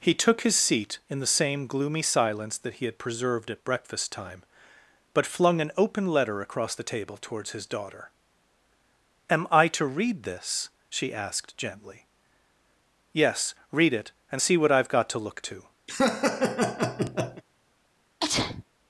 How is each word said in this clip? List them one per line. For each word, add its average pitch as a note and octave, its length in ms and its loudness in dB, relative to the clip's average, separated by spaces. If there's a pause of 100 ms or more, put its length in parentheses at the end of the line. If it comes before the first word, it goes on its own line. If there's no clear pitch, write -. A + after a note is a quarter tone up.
He E3+ 140 4
took A3+ 260 4
his A#3 140 2
seat - 420 0 (140)
in C#3 80 -4
the C3 80 -2
same C#3+ 400 0
gloomy C#3+ 340 -2
silence G#2+ 560 0
that - 180 -8
he C3 100 -4
had A2+ 120 -6
preserved A#2 540 -4
at - 120 -12
breakfast - 480 -4
time, F#2 300 -12 (720)
but D3 140 2
flung F3 340 4
an D#3 160 -4
open F#3+ 300 2
letter A#2+ 340 2
across A2 320 -4
the - 160 -8
table G#2 300 -6
towards G#2+ 340 -10
his G#2 160 -10
daughter. G2 440 -8 (1160)
"Am E3 220 2
I E3 160 8
to D#3+ 180 -2
read D#3+ 380 -4
this?" - 460 -6 (180)
she C3 260 -6
asked G2+ 440 -8
gently. G#2+ 500 -12 (1040)
"Yes, C#3+ 420 2 (180)
read D#3 220 4
it, G#2+ 200 -6 (180)
and C3 100 -4
see F3+ 200 4
what D3+ 140 6
I've C3 180 4
got A#2+ 180 4
to - 100 -6
look G#2 240 -8
to." - 240 -12 (3250)